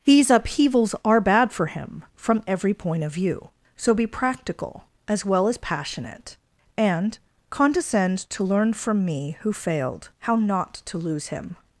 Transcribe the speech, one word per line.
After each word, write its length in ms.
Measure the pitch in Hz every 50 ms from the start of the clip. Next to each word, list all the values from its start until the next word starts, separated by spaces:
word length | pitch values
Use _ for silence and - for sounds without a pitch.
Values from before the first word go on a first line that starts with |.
| _
These 260 | 285 277 285 277 -
upheavals 640 | 247 220 - - - - 285 285 262 240 226 202 - - -
are 160 | 220 220 226
bad 300 | 190 202 196 220 247 214
for 160 | - - 165
him, 360 | 151 - 156 139 - - 160 - _ _
from 280 | _ - - 220 220 -
every 260 | - 190 180 - 196 208
point 300 | - - 170 160 165 151
of 100 | 151 147
view. 360 | 175 190 180 143 - - - _ _ _ _ _
So 160 | - - 247 226
be 140 | 202 226
practical 760 | 220 - - 254 254 254 - _ - 165 - - - - - - _ _ _ _
as 180 | - 214 196 -
well 220 | 196 190 185 185
as 100 | 220 240
passionate, 800 | - - - 170 147 143 - - 151 120 113 - - _ - - _ _ _ _ _ _ _ _
and 400 | - 220 202 175 165 190 220 - - _ _ _ _ _ _
condescend 800 | - - 277 285 294 359 - - - 208 185 185 185 185 - _
to 140 | - - 196
learn 300 | 185 196 202 214 226 220
from 320 | - - 240 214 208 190
me, 320 | 175 156 135 143 147 160 -
who 100 | - 214 208
failed, 560 | - - 175 160 151 131 127 - - - - _ _
how 140 | - - 233
not 400 | 226 214 202 196 185 165 - - - _
to 120 | - -
lose 300 | 170 165 165 156 151 -
him. 300 | - 151 - 107 - 175 _ _ _ _ _